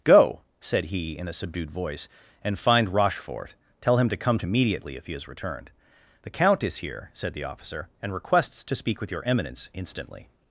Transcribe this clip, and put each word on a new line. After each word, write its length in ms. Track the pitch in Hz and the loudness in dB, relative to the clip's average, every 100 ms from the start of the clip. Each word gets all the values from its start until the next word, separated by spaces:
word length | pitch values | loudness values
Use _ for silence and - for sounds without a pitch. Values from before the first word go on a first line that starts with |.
"Go," 380 | - 190 82 - _ _ | 10 8 8 0 _ _
said 260 | - 104 | -2 -2
he, 300 | 80 95 80 | 0 -4 -4
in 120 | 76 87 | -6 -6
a 60 | |
subdued 360 | 82 92 82 80 | -6 -4 -6 -6
voice, 400 | 82 85 73 - - - _ | -4 -4 -4 -8 -12 -20 _
"and 140 | 104 101 | -4 0
find 320 | - 120 104 | 4 4 4
Rochefort. 640 | 98 101 - - 58 - - _ _ | 4 2 0 -8 -10 -10 -18 _ _
Tell 180 | - 123 | 2 4
him 100 | 120 | 4
to 80 | 98 | 0
come 220 | - 117 | 0 0
to 80 | |
immediately, 560 | 87 117 120 82 73 65 | 0 2 2 0 -6 -10
if 100 | - | -10
he 60 | |
has 160 | 73 - | -10 -10
returned." 420 | 67 95 65 - _ _ _ _ _ | -8 -8 -8 -12 _ _ _ _ _
"The 80 | - | -16
count 320 | - 185 196 | 2 4 4
is 140 | 92 - | 0 -4
here," 340 | 73 55 - | -6 -10 -14
said 220 | - 90 | -8 -8
the 80 | 78 | -6
officer, 460 | 69 - - 80 - _ | -10 -10 -10 -10 -10 _
"and 100 | 101 | -8
requests 540 | 95 - 175 - - | -8 2 2 2 -8
to 100 | - | -6
speak 260 | 135 - 104 | -4 -4 -4
with 100 | 104 | -6
your 120 | 87 | -6
Eminence 440 | 120 123 71 64 - | 0 0 -2 -8 -10
instantly." 560 | - 92 - 64 50 - _ _ | -8 -6 -8 -10 -14 -20 _ _